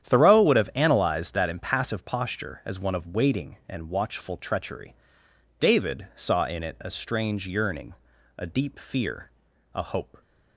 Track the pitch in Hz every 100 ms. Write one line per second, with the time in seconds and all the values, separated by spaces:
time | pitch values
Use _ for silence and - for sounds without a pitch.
0 | - 123 160 220 185 120 101 - 160 120
1 | 85 78 85 98 87 87 - 131 127 101
2 | - 123 127 - 69 - - 95 95 92
3 | 85 98 139 107 76 - - 87 80 92
4 | 107 - - 90 - 98 - - - _
5 | _ _ _ _ _ _ 170 233 90 67
6 | - - - 90 71 85 82 - 95 -
7 | - 113 110 104 92 98 107 76 60 -
8 | _ _ _ - 87 127 143 - - 135
9 | 92 55 - _ _ _ _ - - 95
10 | - - _ _ _